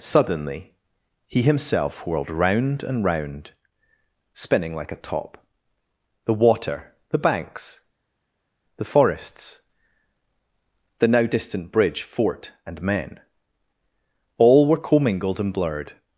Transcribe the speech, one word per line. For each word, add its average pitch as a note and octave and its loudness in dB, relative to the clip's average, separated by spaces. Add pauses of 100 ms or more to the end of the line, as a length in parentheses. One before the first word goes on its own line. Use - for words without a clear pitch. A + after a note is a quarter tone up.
Suddenly E2 0 (540)
he B2 -2
himself A2+ 0
whirled D#2+ -4
round G#2+ 0
and B2 -4
round D2+ -4 (840)
spinning E2 -2
like D2+ -10
a - -14
top. - -8 (880)
The A2+ 0
water, G#2+ 0 (160)
the D3+ -2
banks, - -4 (960)
the - -8
forests, - 0 (1400)
the A#2 4
now A#2 2
distant G2 -4
bridge, G#2 2
fort - -4 (160)
and D#2+ -12
men F#2+ -4 (1200)
all C3+ 8
were D#3 4
commingled G2+ 0
and G2+ -2
blurred. D#2 -6 (240)